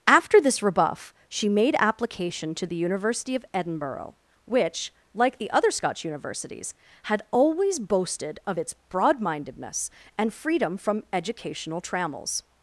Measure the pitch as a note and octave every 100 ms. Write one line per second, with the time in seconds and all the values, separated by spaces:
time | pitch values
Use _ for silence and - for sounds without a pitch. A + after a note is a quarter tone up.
0 | - D4 - G#4 C#4 - G3+ F3+ E3 -
1 | - _ _ - G#3+ G#3 A#3+ D4+ G#3+ -
2 | G#3 - F3 - D#3+ D#3+ F3+ E3+ F3 F#3+
3 | G#3+ A#3 - B3+ - F#3+ F3 D#3+ C#3+ A#2+
4 | - _ _ _ - A#3+ E3 - - _
5 | _ F#3+ B3+ - G#3 - A4 - D#3 -
6 | E3 D3 C3 - C3 - - - _ -
7 | - G#3+ - A#3+ D4+ D#4+ G4 F4 G3+ F#3+
8 | F3+ - D3+ - - E3+ D#3 - _ F#3
9 | A3 B3+ G3 D3+ C3+ A2+ A#2+ - - -
10 | - - A3 - D4+ D#4+ F3 G3 - G#3
11 | - F#3 E3 - D#3 D#3 D#3 E3 - F3+
12 | E3+ C3+ - - _ _